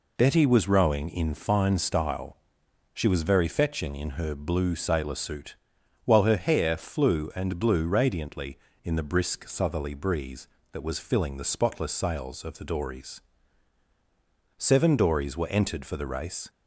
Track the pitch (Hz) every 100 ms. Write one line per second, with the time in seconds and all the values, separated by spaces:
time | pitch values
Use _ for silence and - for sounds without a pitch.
0 | _ - 127 165 143 120 87 98 82 73
1 | 76 87 80 73 - 104 98 95 - 87
2 | 78 67 67 - _ _ _ _ _ -
3 | 107 90 82 98 85 - 147 - 76 71
4 | 73 69 78 71 73 87 90 85 - 80
5 | 76 71 - 78 - - _ _ _ _
6 | - 110 101 104 - 143 80 80 - -
7 | 139 80 76 - 95 87 117 90 82 101
8 | 135 90 76 - 69 65 _ _ 85 82
9 | 73 87 87 - - - 90 80 73 71
10 | 95 82 67 62 - _ _ 80 76 78
11 | - 117 78 67 71 - - - 80 -
12 | 90 78 65 71 80 - 76 80 67 64
13 | - - _ _ _ _ _ _ _ _
14 | _ _ _ _ _ _ - 135 165 135
15 | 92 78 71 76 82 101 101 73 - 73
16 | 69 65 80 - - _